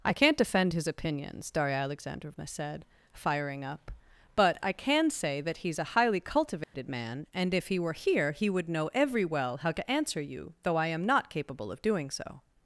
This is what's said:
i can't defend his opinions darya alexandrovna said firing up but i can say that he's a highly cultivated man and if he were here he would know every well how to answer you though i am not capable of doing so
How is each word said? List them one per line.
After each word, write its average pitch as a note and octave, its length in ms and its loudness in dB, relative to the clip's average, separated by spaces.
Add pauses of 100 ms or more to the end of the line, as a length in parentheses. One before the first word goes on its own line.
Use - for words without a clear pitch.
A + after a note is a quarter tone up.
i - 100 2
can't D4+ 240 6
defend F#3 360 4
his E3 140 -2
opinions D3 640 -6
darya C#3 240 0
alexandrovna C#3+ 720 -6
said D3+ 380 -8 (280)
firing C#3+ 500 -2
up C#3 280 -8 (440)
but F3+ 280 6
i G3 80 0
can D4+ 380 4
say D3 320 -2
that D#3+ 160 -4
he's E3 200 -4
a E3 60 -2 (100)
highly A#3 260 6
cultivated D#3+ 680 -2
man B2 440 -6
and F#3 200 2
if F3+ 140 0
he F#3+ 100 0
were E3+ 160 0
here F3+ 380 2
he G#3 180 0
would F3+ 200 0
know D#3 240 0
every B3 320 2
well C#3 320 -2
how E3 140 0
to - 200 -4
answer C#4+ 300 0
you C#3+ 320 -10 (100)
though E3+ 140 2
i D#3+ 100 2
am E3 180 -2
not B3+ 240 2
capable B2 420 -6
of - 100 -8
doing F3+ 280 0
so - 320 -10 (240)